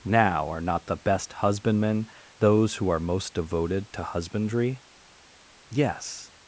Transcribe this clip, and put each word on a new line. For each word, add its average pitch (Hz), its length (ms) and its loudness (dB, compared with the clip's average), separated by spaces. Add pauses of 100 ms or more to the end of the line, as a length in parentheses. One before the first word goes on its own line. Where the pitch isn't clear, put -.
Now, 92 460 2
are 82 120 -6
not 85 260 -2
the 87 100 -2
best - 360 -2
husbandmen 107 720 0 (320)
those 107 380 4
who 95 120 0
are 82 120 2
most 87 340 -4
devoted 85 600 -2
to 87 100 -8
husbandry? 107 760 -4 (880)
Yes. - 640 -4 (160)